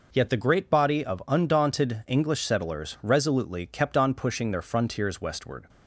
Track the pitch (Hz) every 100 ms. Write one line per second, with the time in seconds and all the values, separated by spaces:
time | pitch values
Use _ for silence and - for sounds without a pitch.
0 | _ 131 117 120 120 175 - 151 143 147
1 | - 92 - 151 165 156 147 - 131 110
2 | - 131 156 143 - 104 82 76 78 -
3 | 101 143 143 131 85 90 87 - 143 143
4 | 135 131 127 - 117 92 - 117 117 -
5 | 101 90 85 - - 65 - -